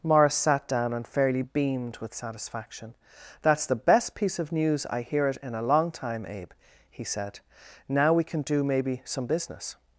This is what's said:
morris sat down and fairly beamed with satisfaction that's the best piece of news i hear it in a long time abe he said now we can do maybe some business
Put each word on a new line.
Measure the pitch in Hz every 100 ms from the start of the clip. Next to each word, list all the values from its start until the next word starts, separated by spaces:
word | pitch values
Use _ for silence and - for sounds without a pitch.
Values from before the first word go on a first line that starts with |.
morris | 160 156 147
sat | - 156 139 -
down | 123 120
and | 120 117
fairly | 143 135 127
beamed | 127 147 139 131 120 117
with | 113
satisfaction | - 117 110 - 113 110 - 113 - _ - - -
that's | 156 151
the | -
best | 123 - 220 -
piece | - 202 -
of | 156
news | 160 156 147 -
i | 123
hear | 120 147 139
it | 131
in | 135
a | 113
long | 117 151 165
time | - 123 113 107
abe | 101 90 - _ _ _
he | -
said | 113 104 101 - _ - - - -
now | 139 151
we | 170
can | 160 160
do | 139 147
maybe | 139 135 131 127
some | - - 123
business | 165 - - - - _